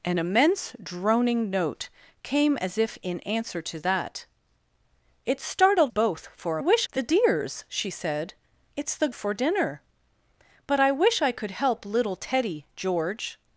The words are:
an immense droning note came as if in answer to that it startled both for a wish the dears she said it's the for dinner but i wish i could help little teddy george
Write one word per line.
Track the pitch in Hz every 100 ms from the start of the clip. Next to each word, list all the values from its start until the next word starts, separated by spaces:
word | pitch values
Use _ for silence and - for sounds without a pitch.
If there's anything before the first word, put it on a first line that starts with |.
an | 180 175
immense | 170 208 311 403 - -
droning | 170 175 196 233 240 233 214
note | 190 165 - - _ - _
came | - 285 294 285
as | 190 214
if | 220 -
in | 180 175
answer | - 226 226 175
to | - 160
that | 175 185 - - - _ _ _ _ _ _ _ _ _
it | - 269
startled | - - 381 392 277
both | 214 226 165 - -
for | - 160
a |
wish | 294 466 -
the | -
dears | 233 339 466 165 123 - -
she | - 196
said | - 170 151 170 - _ _ _
it's | - 294
the | - 302
for | - 208
dinner | 202 269 392 190 143 _ _ _ _ _ _ _ _ -
but | 277
i | 269
wish | 277 403 -
i | 277
could | 240 208
help | 185 269 226
little | 202 220 220 185
teddy | - 262 226 151 -
george | - 185 175 160 220 - - _